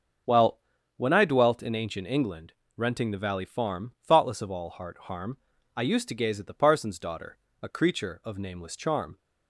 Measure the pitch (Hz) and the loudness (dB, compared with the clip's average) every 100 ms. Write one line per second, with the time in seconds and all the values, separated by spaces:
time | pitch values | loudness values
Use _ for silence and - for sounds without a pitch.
0 | _ _ - 117 113 _ _ _ _ - | _ _ 2 6 6 _ _ _ _ -4
1 | 123 185 190 131 120 120 120 113 110 104 | 2 4 4 6 6 4 -4 -4 -4 -6
2 | 90 139 117 82 80 _ _ - 117 123 | -2 -2 -2 -6 -14 _ _ -4 -4 -2
3 | 117 98 104 98 95 - 110 90 120 _ | -4 -2 -2 -2 -4 -4 -4 -4 -8 _
4 | - 160 127 113 98 92 87 - 90 - | 6 6 6 -6 -6 -6 -8 -10 -12 -12
5 | - 90 110 139 _ _ _ - 127 240 | -10 -8 -8 -10 _ _ _ -4 0 0
6 | - 113 113 104 95 - 147 156 110 92 | -2 -4 -2 -2 -8 2 4 4 -2 -6
7 | 87 82 80 - _ _ - - 170 - | -8 -8 -12 -20 _ _ -14 0 0 0
8 | 101 82 113 98 95 90 82 - 160 147 | -8 -8 -12 -8 -10 -10 -14 -8 -4 -4
9 | 80 - _ _ | -4 -14 _ _